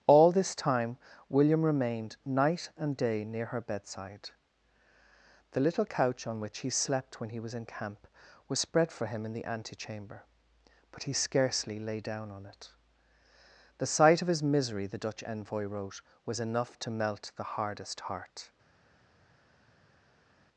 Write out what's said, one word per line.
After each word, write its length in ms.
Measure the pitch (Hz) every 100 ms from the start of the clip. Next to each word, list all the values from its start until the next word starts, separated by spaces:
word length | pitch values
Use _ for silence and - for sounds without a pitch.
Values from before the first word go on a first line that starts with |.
| -
All 240 | 147 170
this 240 | 185 185
time 420 | - 151 123 117 123 - - -
William 340 | 135 147 160
remained 540 | 160 147 120 113 110 -
night 460 | 139 131 147 175 -
and 220 | - 151 135
day 260 | 120 110
near 240 | 107 113 117
her 140 | 120
bedside. 680 | - 101 - - 95 101 - _ _ _ _ _ _ _ _ _ - - _
The 80 | 131
little 260 | 139 202
couch 400 | 214 - 127 127
on 140 | 117 113
which 200 | 107 -
he 100 | 131
slept 500 | - - 131 - -
when 100 | 113
he 100 | 117
was 140 | 113
in 120 | 120
camp 420 | 113 - 107 101 - - - - _
was 120 | 135
spread 360 | - 165 165
for 140 | - 110
him 180 | 113
in 80 | 110
the 120 | 113
antechamber; 800 | - 113 110 - - 107 101 104 - _ _ _ _ _ _
but 100 | -
he 100 | -
scarcely 680 | 127 - 139 131 - - 107
lay 180 | 110 110
down 320 | 107 107 107
on 160 | 98 98
it. 280 | - - _ _ _ _ _ _ _ - - - -
The 80 | 131
sight 360 | - 156 165
of 60 | 180
his 120 | 165
misery, 460 | 147 143 120 101 98
the 160 | 107
Dutch 220 | 110 -
Envoy 400 | - 110 101 107
wrote, 360 | 101 104 98 - _ _
was 140 | - 110
enough 400 | 113 117 123 -
to 120 | -
melt 420 | 110 107 101 -
the 240 | - 104 -
hardest 400 | 104 104 95 -
heart. 540 | - 92 - - - _ _ _ _ _ _ _ _ _ _ _ _ _ _ _ _ _ _ _ _